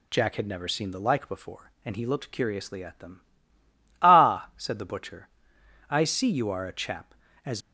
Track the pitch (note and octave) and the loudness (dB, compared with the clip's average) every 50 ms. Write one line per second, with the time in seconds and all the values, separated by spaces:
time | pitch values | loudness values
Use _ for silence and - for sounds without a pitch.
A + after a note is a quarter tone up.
0 | _ _ - C3 A2+ G#2+ - - A2 G2+ G2 F2 F2+ F2+ - - A2 G2 F2+ F#2 | _ _ -2 0 0 0 -2 -4 -6 -6 -6 -8 -6 -8 -6 -6 -6 -8 -8 -4
1 | G2+ A#2 C#3+ C3+ - - G2 - - - F#2 - - - _ _ _ B2 G2 G2+ | 0 0 0 0 -2 -10 -12 -12 -12 -16 -16 -18 -20 -20 _ _ _ -10 -8 -6
2 | A#2 A#2+ C#3 C#3+ - - - - B2+ A2 G2+ G2 - - G2+ F#2+ F2+ E2+ - _ | -4 -4 -4 -6 -6 -12 -6 -4 -4 -4 -4 -6 -10 -10 -12 -12 -12 -14 -16 _
3 | - F2 F2+ F2+ _ _ _ _ _ _ _ _ _ _ _ _ _ _ _ _ | -20 -20 -20 -20 _ _ _ _ _ _ _ _ _ _ _ _ _ _ _ _
4 | - F3 F3+ E3 C#3+ A#2+ G2 F2 - - _ - - - A#2+ G#2 G2+ F2 G#2 F#2+ | 8 10 10 10 10 8 4 0 -6 -16 _ -12 -8 -8 -6 -6 -6 -8 -8 -10
5 | - - F2 F2 - _ _ _ _ _ _ _ _ - - - - _ D3 D3 | -10 -12 -16 -18 -20 _ _ _ _ _ _ _ _ -20 -20 -20 -10 _ 0 0
6 | D#3+ D#3 - - C4 B3+ F#3 C3 A2+ G#2 F#2+ F#2 F#2+ F#2 - - - - G2 E2 | 0 0 0 -2 -2 -2 0 0 -2 -2 -4 -4 -6 -8 -8 -10 -8 -8 -8 -10
7 | - _ - _ _ _ _ - _ D3 A#2+ - - _ | -10 _ -20 _ _ _ _ -14 _ -8 -8 -8 -8 _